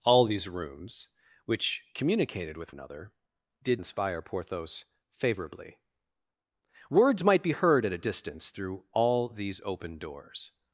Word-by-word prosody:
All 125 +1 +9
these 105 -3 -1
rooms, 90 -7 -8 0.4
which - - 0
communicated 80 -3 0
with 85 -3 -12
another, 70 -1 -15 0.5
did 125 -1 +1
inspire 95 -7 -3
Porthos 80 0 -6 0.3
favorably. - - -4 1.1
Words 255 -9 +6
might 195 -2 +7
be 170 - +2
heard 155 -6 +5
at 95 - -1
a - - -2
distance 85 - -3
through 95 -1 -8
all 120 +2 +3
these 100 -4 -6
open 85 -4 -7
doors. - - -7
100 Hz, 130 wpm, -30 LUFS, 85-125 Hz, 1.1 s, All